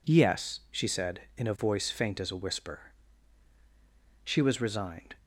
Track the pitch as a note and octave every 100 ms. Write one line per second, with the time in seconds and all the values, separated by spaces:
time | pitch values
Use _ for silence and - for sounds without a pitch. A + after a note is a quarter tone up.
0 | - D#3+ G#2+ E2+ - - - - A2 -
1 | F2+ F2+ - - A2+ G#2 A2 G2+ - -
2 | A2+ G2 F#2 F#2 F#2 - E2+ D2+ - -
3 | - - _ _ _ _ - - - _
4 | - _ - - C3+ B2 A#2 G#2 F#2+ E2
5 | - -